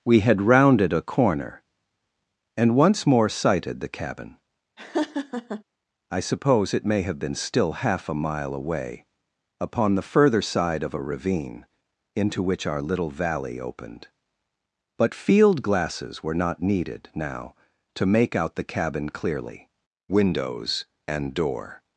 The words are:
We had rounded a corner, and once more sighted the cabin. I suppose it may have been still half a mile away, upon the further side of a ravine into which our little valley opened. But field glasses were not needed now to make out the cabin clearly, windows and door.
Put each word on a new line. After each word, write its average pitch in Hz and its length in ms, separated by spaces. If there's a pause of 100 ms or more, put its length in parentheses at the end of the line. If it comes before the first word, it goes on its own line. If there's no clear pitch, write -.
We 117 180
had 104 200
rounded 117 520
a 82 80
corner, 78 600 (960)
and 117 180
once 170 300
more 117 240
sighted 71 520
the 71 60
cabin. 62 500 (1800)
I 92 80
suppose 110 520
it - 120
may 104 180
have 85 160
been 71 160
still 90 380
half 98 360
a 78 60
mile 76 400
away, 67 520 (520)
upon 101 380
the 90 120
further 139 320
side 85 440
of 71 100
a 73 80
ravine 69 640 (480)
into 104 260
which 92 260
our 73 160
little 85 280
valley 69 480
opened. 60 480 (920)
But 117 180
field 202 460
glasses 85 600
were 80 120
not 85 280
needed 90 520
now 65 400 (400)
to 101 120
make 113 300
out 82 180
the 85 100
cabin 76 440
clearly, 64 640 (380)
windows 71 760 (240)
and 71 260
door. 65 480 (140)